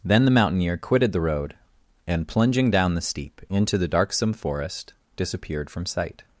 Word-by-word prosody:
Then 110 Hz, +6 st, +5 dB
the 130 Hz, -, +6 dB
mountaineer 95 Hz, -7 st, +3 dB
quitted 125 Hz, +4 st, +2 dB
the 90 Hz, -, -1 dB
road, 75 Hz, -3 st, -2 dB, 0.5 s
and 85 Hz, -2 st, -2 dB
plunging 125 Hz, +2 st, +3 dB
down 90 Hz, -3 st, +3 dB
the 85 Hz, -, -2 dB
steep 70 Hz, -3 st, -6 dB
into 100 Hz, +1 st, +1 dB
the 90 Hz, -3 st, 0 dB
darksome 110 Hz, +5 st, +1 dB
forest, 75 Hz, -9 st, -6 dB, 0.2 s
disappeared 75 Hz, -2 st, -5 dB
from 85 Hz, -, -8 dB
sight. -, -, -5 dB
95 Hz, 170 wpm, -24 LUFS, 80-110 Hz, 0.5 s, the